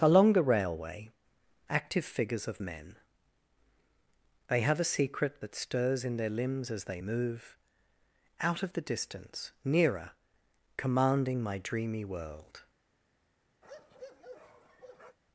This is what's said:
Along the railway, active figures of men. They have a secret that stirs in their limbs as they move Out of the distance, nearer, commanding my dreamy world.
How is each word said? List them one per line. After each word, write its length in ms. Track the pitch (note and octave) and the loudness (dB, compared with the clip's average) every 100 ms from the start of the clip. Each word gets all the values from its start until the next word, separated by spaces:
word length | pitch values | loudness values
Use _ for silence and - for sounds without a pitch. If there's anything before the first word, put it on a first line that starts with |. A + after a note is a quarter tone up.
Along 300 | D#3 F3+ G#3+ | 10 10 10
the 80 | G3+ | 6
railway, 720 | C#3 A2 F#2+ D#2+ D#2+ F2 A2 _ _ _ _ _ _ | 6 4 4 -2 -6 -10 -14 _ _ _ _ _ _
active 360 | D3+ - F3+ | -4 -2 -4
figures 420 | - - G#2+ A2+ - | -4 -4 -2 -4 -6
of 160 | G#2 | -8
men. 340 | F#2+ D#2+ D#2 A2 _ _ _ _ _ _ _ _ _ _ _ _ _ _ - | -8 -8 -14 -20 _ _ _ _ _ _ _ _ _ _ _ _ _ _ -2
They 140 | B2+ | 0
have 180 | A#2+ D#3 | 2 0
a 60 | |
secret 560 | E3+ - C3+ - C#3+ - | 0 0 -2 0 -4 -4
that 160 | - | -12
stirs 500 | - - B2 B2+ C3 | -10 -6 -2 0 0
in 120 | B2 A#2 | -2 -2
their 120 | A2 | -2
limbs 400 | G#2+ B2+ C3+ A#2+ | -2 -2 -4 -6
as 160 | G#2+ | -8
they 160 | - F2+ | -8 -8
move 580 | F#2+ A#2 A#2+ A#2 - - _ _ _ _ _ _ _ _ | -4 -2 -2 -6 -14 -20 _ _ _ _ _ _ _ _
Out 240 | E3 E3+ | -4 -2
of 80 | F3+ | -4
the 100 | E3+ | -6
distance, 680 | D3 A2+ - F#2+ - - - _ | -4 -6 -6 -12 -14 -16 -16 _
nearer, 460 | C3 D#3+ D#3+ F#2 F2 - _ _ _ _ _ - | 0 4 4 0 -10 -18 _ _ _ _ _ -6
commanding 680 | C3 B2+ C3 C#3 C3 B2+ | 0 4 4 4 0 -2
my 160 | A2 G2 | -2 -4
dreamy 440 | - A2+ A2+ A2 | -4 -4 -2 -4
world. 600 | G2+ F2+ D#2+ D#2 - - - _ _ _ _ _ _ _ _ _ - D5 _ - C5+ - F4+ B4 D#5+ - _ _ B4 - B4+ _ _ | -6 -6 -8 -12 -16 -20 -20 _ _ _ _ _ _ _ _ _ -20 -20 _ -20 -20 -20 -20 -20 -20 -20 _ _ -20 -20 -20 _ _